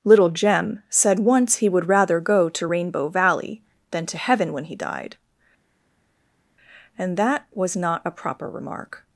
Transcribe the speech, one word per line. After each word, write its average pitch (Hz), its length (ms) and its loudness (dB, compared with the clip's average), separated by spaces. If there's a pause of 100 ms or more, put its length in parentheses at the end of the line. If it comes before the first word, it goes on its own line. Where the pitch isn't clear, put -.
"Little 202 260 8
Jem 185 600 0
said 196 300 2
once 240 380 2
he 208 120 2
would 180 180 0
rather 190 320 4
go 175 300 2
to 170 180 -6
Rainbow 170 440 -4
Valley 185 520 0 (300)
than 165 140 -6
to 165 120 -12
heaven 190 360 -2
when 147 120 -8
he 165 100 -14
died, - 420 -10 (1800)
and 185 200 -4
that 226 360 0
was 185 240 -2
not 170 280 -2
a 170 80 -6
proper - 360 -8
remark." - 560 -12 (120)